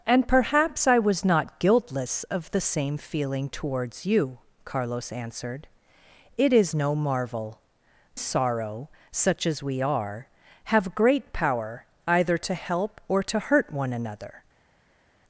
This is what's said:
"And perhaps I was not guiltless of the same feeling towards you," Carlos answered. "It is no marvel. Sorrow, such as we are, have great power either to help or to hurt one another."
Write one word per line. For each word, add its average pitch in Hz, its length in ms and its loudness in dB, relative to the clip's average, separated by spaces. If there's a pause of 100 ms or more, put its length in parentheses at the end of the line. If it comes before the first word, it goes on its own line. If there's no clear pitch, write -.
"And 254 220 4
perhaps 294 600 2
I 247 120 6
was 202 240 0
not 170 360 2
guiltless 175 640 0
of 175 260 -8
the 196 100 0
same 147 360 -2
feeling 139 520 -4
towards 127 560 -6
you," 165 340 2 (260)
Carlos 120 460 -4
answered. 120 560 -10 (720)
"It 262 160 4
is 208 220 6
no 147 220 0
marvel. 123 640 -4 (580)
Sorrow, 120 720 -2 (220)
such - 340 -2
as 156 180 -2
we 131 180 -2
are, 120 460 -2 (380)
have 196 300 0
great 247 380 2
power 120 520 -2 (220)
either 175 300 2
to - 160 -4
help 180 540 -4
or 190 160 2
to - 160 -4
hurt 285 320 2
one 135 220 -4
another." 110 500 -8 (840)